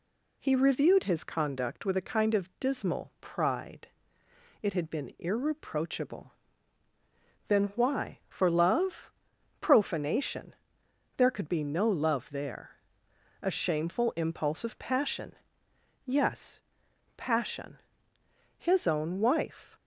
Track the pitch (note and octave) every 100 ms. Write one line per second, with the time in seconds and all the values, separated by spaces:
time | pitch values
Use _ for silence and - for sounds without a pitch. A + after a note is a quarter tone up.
0 | _ _ _ _ - C4 C4+ C4+ D4+ F#4+
1 | G3 E3 - - D3 C3 B2 - G3+ F#3
2 | - A3 A3 G#3 F3+ _ C4 C4 F3+ B2+
3 | G#2+ _ - - D3+ B2 - C#3+ - _
4 | _ _ _ _ - _ G3+ F#3 E3 D#3
5 | C#3 - E3+ A3+ C#4+ D4+ - D#3 D#3+ -
6 | C#3+ - C3 _ _ _ _ _ _ _
7 | _ _ _ _ _ G3+ G3+ G#3 B3+ B3+
8 | G2 - _ - F3+ E3+ F3 B3+ F#4+ -
9 | - _ _ _ _ _ - B3+ - D#3+
10 | D3 G#3+ - - - - _ _ _ _
11 | _ - B3 - D#3 E3 D3 D#3 A3+ F3
12 | D#3 C#3 - C#3+ C#3+ - - _ _ _
13 | _ _ _ _ F#3+ - - D3+ E3+ -
14 | A#3+ - D#3+ E3 D3+ D#3+ A3+ - - C4
15 | C4+ - - - _ _ _ _ _ _
16 | - C4+ G3 - - - _ _ _ _
17 | _ - - A#3 G3+ - - C#3 _ _
18 | _ _ _ _ _ _ - F#4 F3 D3+
19 | D#3+ F#3 A3 D#4 - - - -